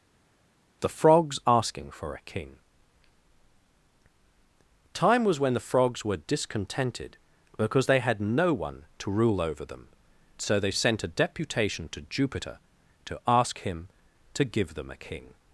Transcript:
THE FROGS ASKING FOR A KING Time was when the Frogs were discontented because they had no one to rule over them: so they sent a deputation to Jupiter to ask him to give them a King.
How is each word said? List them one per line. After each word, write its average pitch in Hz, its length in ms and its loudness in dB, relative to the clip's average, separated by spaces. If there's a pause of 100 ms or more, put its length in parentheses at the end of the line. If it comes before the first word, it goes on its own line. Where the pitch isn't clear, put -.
(800)
THE 135 60 -2
FROGS 156 580 4
ASKING 110 440 2
FOR 71 240 -12
A - 100 -14
KING 69 300 -10 (2500)
Time 226 320 4
was 170 120 2
when 135 140 2
the 117 140 -2
Frogs 127 400 2
were 101 100 0
discontented 113 1000 -4 (400)
because 120 280 2
they 135 140 4
had 113 220 -2
no 139 320 2
one 73 320 -8 (140)
to - 100 -6
rule 104 320 2
over 76 240 -4
them: 64 220 -18 (500)
so 104 200 0
they 98 120 0
sent 110 340 0
a 87 100 -8
deputation 117 760 -2
to - 100 -12
Jupiter 90 600 -4 (440)
to - 240 -12
ask 123 300 4
him 87 320 -8 (420)
to 143 140 2
give 101 280 -2
them 69 160 -10
a 65 60 -14
King. 64 380 -14 (200)